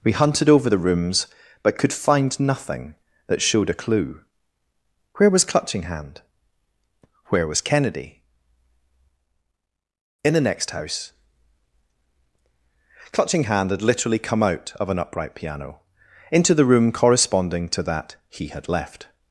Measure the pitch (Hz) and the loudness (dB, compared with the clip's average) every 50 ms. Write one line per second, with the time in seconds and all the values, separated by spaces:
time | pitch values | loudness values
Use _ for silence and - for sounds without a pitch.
0 | - 135 - - 147 147 147 - 156 147 151 143 127 123 104 92 82 90 90 87 | 2 0 2 4 2 2 2 2 6 6 6 6 6 2 0 2 2 0 0 0
1 | 87 90 92 - - _ _ _ - _ _ _ _ 104 - - - 135 - - | -2 -2 -2 -4 -6 _ _ _ -20 _ _ _ _ 0 0 2 -2 -2 -2 -2
2 | - - 143 143 139 131 - - 139 139 135 - - - - 64 64 76 78 _ | 0 2 2 2 2 -2 -2 -2 -2 -2 -2 -4 -6 -10 -10 -10 -10 -14 -18 _
3 | _ _ _ _ _ - - - - - - 107 98 - - - - - 113 104 | _ _ _ _ _ -6 -4 -2 0 0 2 2 2 0 -4 -6 -2 -2 -2 0
4 | 78 65 65 - _ _ _ _ _ _ _ _ _ _ _ _ _ _ _ _ | -2 -4 -8 -16 _ _ _ _ _ _ _ _ _ _ _ _ _ _ _ _
5 | _ _ _ - 202 208 185 185 - - - - - - - 101 82 82 85 78 | _ _ _ 2 4 4 4 2 0 2 0 -2 -2 -2 -8 -8 -6 -8 -10 -10
6 | 73 69 69 - _ _ _ _ _ _ _ _ _ _ _ _ _ _ _ _ | -10 -14 -18 -20 _ _ _ _ _ _ _ _ _ _ _ _ _ _ _ _
7 | _ _ _ _ _ - - 90 82 78 76 - - - 147 147 139 110 82 69 | _ _ _ _ _ -2 -2 0 0 -2 -4 -6 -2 0 0 0 0 -2 -4 -8
8 | 64 - _ _ _ _ _ _ _ _ _ _ _ _ _ _ _ _ _ _ | -14 -14 _ _ _ _ _ _ _ _ _ _ _ _ _ _ _ _ _ _
9 | _ _ _ _ _ _ _ _ _ _ _ _ _ _ _ _ _ _ _ _ | _ _ _ _ _ _ _ _ _ _ _ _ _ _ _ _ _ _ _ _
10 | _ _ _ _ - 147 160 165 139 110 87 - - - - - 76 78 - - | _ _ _ _ 0 0 2 2 0 0 -2 -4 -8 -8 -8 -10 -10 -10 -10 -12
11 | - - _ _ _ _ _ _ _ _ _ _ _ _ _ _ _ _ _ _ | -12 -16 _ _ _ _ _ _ _ _ _ _ _ _ _ _ _ _ _ _
12 | _ _ _ _ _ _ _ _ _ _ _ _ _ _ _ _ _ _ _ - | _ _ _ _ _ _ _ _ _ _ _ _ _ _ _ _ _ _ _ -20
13 | - - - - - - - 170 135 104 107 98 95 92 98 90 104 113 120 - | -20 -4 -2 -2 0 0 0 -2 0 0 0 0 0 0 -2 0 2 0 0 0
14 | - 120 113 110 - - 113 110 110 98 85 - - - - - 104 90 98 90 | 0 -2 -2 -2 -2 -2 0 2 2 0 0 -4 -8 -18 -8 -8 -4 -4 -2 -4
15 | 85 - - 85 80 67 _ - - 78 76 73 71 69 - _ _ _ _ _ | -4 -6 -6 -10 -10 -10 _ -12 -10 -10 -10 -10 -12 -14 -16 _ _ _ _ _
16 | _ _ _ _ _ - 156 165 170 - 175 151 143 123 123 120 117 117 113 - | _ _ _ _ _ 2 2 2 4 4 4 4 6 6 6 6 4 2 2 2
17 | - 120 123 123 - - - 95 90 87 87 87 87 87 - - 82 85 82 78 | 4 4 4 4 2 0 0 -2 -2 -2 -4 -6 -6 -6 -6 -6 -4 -4 -6 -6
18 | - - - _ _ _ - - 85 73 - 78 - - 87 82 73 - - - | -8 -10 -20 _ _ _ -12 -12 -10 -10 -10 -12 -6 -4 -4 -4 -4 -6 -14 -20
19 | - _ _ _ _ _ | -20 _ _ _ _ _